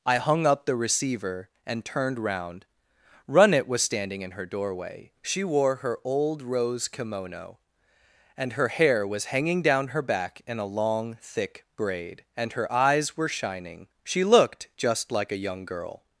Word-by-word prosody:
I 125 0 +4
hung 150 +5 +3
up 140 0 +3
the - - +1
receiver 115 -6 -1
and 115 -2 -6
turned 130 -4 -2
round. 95 -4 -5 0.6
Runnet 160 -4 +7
was 120 -2 +2
standing 100 -1 -2
in 90 - -10
her 90 0 -9
doorway. 95 -1 -7
She 190 - -1
wore 140 -7 +2
her 125 -3 -4
old 145 +3 -1
rose 120 -1 -1
kimono, 100 -8 -9 0.8
and 130 -2 -5
her - - +1
hair 160 -10 +4
was 105 +1 -4
hanging 165 +7 0
down 135 -4 +3
her 155 +5 -1
back 90 -9 -3
in 120 -1 -6
a 105 - -3
long 110 +2 -2
thick - - -6
braid, 95 -5 -5
and 115 -2 -4
her - - -3
eyes 140 +4 +4
were 160 0 -1
shining. 95 - -7
She 185 - 0
looked 235 +5 +6
just 115 -4 0
like 100 -1 -2
a 100 -1 -4
young 95 -1 -6
girl. 90 -1 -9
120 Hz, 165 wpm, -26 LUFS, 100-140 Hz, 0.8 s, Runnet